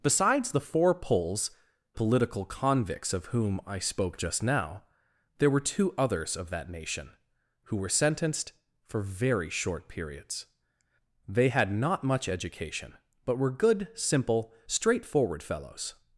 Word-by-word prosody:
Besides 215 - +5
the 145 - +2
four 165 +5 +4
Poles, 95 - 0 0.4
political 115 -4 +1
convicts 130 -8 0
of 90 -2 -3
whom 105 -6 -1
I 100 -1 -6
spoke 95 -1 -1
just - - -1
now, - - 0 0.6
there 145 0 +7
were 140 0 +4
two 185 +7 +1
others 130 -4 +1
of 90 -3 -9
that 85 0 -6
nation, 80 -2 -6 0.5
who 110 - -5
were 95 -2 -3
sentenced 155 - +2 0.3
for 110 - -4
very 100 -2 0
short - - -3
periods; 75 -5 -8 0.8
they 120 +7 +4
had 100 -5 +3
not 115 +5 0
much 130 0 +1
education, 90 -2 -6 0.3
but 125 0 0
were 135 -1 +3
good, 205 - +3
simple, 115 - +1
straightforward 225 -10 +2
fellows. - - -7
125 Hz, 135 wpm, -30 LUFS, 95-145 Hz, 0.8 s, there